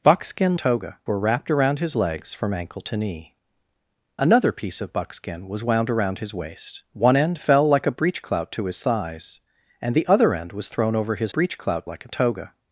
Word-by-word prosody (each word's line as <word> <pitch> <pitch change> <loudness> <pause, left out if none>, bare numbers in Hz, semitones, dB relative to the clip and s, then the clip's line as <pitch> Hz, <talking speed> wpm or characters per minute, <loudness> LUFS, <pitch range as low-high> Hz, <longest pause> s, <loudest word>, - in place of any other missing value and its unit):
Buckskin 180 +3 +4
toga 120 - -1
were 100 -2 -1
wrapped 110 +8 0
around 140 -1 +3
his 170 -2 +1
legs 85 -9 0
from 100 -1 -3
ankle 90 +1 -8
to 110 - -5
knee. 90 -7 -6 0.8
Another - - +5
piece - - -2
of - - -8
buckskin 85 +2 -5
was 105 +3 -6
wound 115 0 +1
around 100 -5 -1
his 110 -1 -5
waist; 85 -4 -7
one 125 +5 +5
end 160 +4 +1
fell 145 0 +5
like 140 -2 +4
a - - +3
breechclout 165 +8 -2
to 110 - -4
his 90 -1 +3
thighs, 90 -10 -2 0.4
and 120 0 -2
the 155 - +2
other 195 +3 +6
end 85 +2 -8
was 100 0 -2
thrown 110 -1 0
over 110 0 -1
his 110 -2 -3
breechclout 175 +8 -2
like - - -12
a - - -17
toga. 120 -6 -2
115 Hz, 195 wpm, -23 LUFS, 95-140 Hz, 0.8 s, other